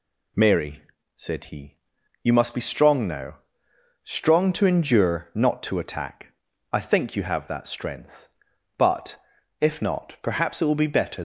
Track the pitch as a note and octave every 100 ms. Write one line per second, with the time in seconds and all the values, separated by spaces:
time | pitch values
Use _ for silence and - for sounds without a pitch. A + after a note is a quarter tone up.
0 | _ _ _ - A2 F#2 D2+ D2 _ _
1 | _ - - D#2 - D2+ D2 _ _ _
2 | _ _ A#2+ A#2+ A#2 B2 - - D3+ C#3+
3 | G2+ D2 C2+ C#2+ _ _ _ _ _ _
4 | - - - E3 F#3+ F3+ G3 F3+ D3 A2+
5 | F2+ E2+ - G#2 B2 - - F2+ E2+ -
6 | C#2 _ - _ _ _ _ G#2+ - F#3+
7 | B2 G#2+ F2+ E2 D2 D2 - - E2 C#2
8 | C#2+ - - _ _ _ _ - A#2 -
9 | - - _ _ _ _ D3+ - G2 D2
10 | - - - G2+ E3 - D3+ D3 D3+ C3+
11 | F#2+ -